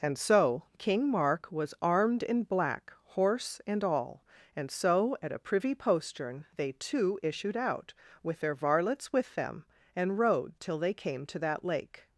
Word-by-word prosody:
And 145 -2 -1
so 195 - +5
King 220 +7 +2
Mark 155 - +1
was 155 -3 -4
armed 210 +8 +4
in 235 0 +1
black, 190 -4 -1
horse 200 +6 0
and 205 0 -1
all; 150 -10 -1 0.3
and 140 -3 -6
so 195 +8 +3
at - - -6
a - - -6
privy 265 +7 0
postern 150 - -1
they 140 -2 -2
two 195 - -1
issued 185 +8 -2
out 255 +1 -2 0.3
with 165 0 -4
their 150 -1 -1
varlets 165 - +1
with 255 -2 0
them, 170 -4 -5 0.3
and 180 +2 0
rode 230 -3 +3
till 165 -4 -4
they 175 +4 +1
came 140 -8 -6
to 180 - -8
that 155 0 -2
lake. 175 - -4
180 Hz, 170 wpm, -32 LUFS, 155-215 Hz, 0.3 s, so